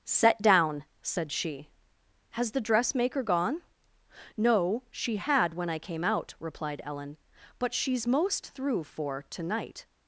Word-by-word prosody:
"Set 225 -2 +5
down," 165 -8 +5 0.2
said 165 -5 -2
she. 150 -2 -3 0.6
"Has 235 -2 -2
the 270 - 0
dressmaker 245 +4 +2
gone?" 215 - +1 0.7
"No, 215 0 +3
she 225 -3 -2
had 240 - +2
when 175 -1 -3
I 160 -1 -2
came 165 +1 -6
out," - - 0
replied 150 -2 -6
Ellen, 145 0 -8 0.4
"but 245 -1 -1
she's 250 -3 0
most 315 +11 +1
through 265 - -2
for 145 -2 -6
to 170 - -7
night." 210 +7 -5
200 Hz, 145 wpm, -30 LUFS, 160-245 Hz, 0.7 s, Set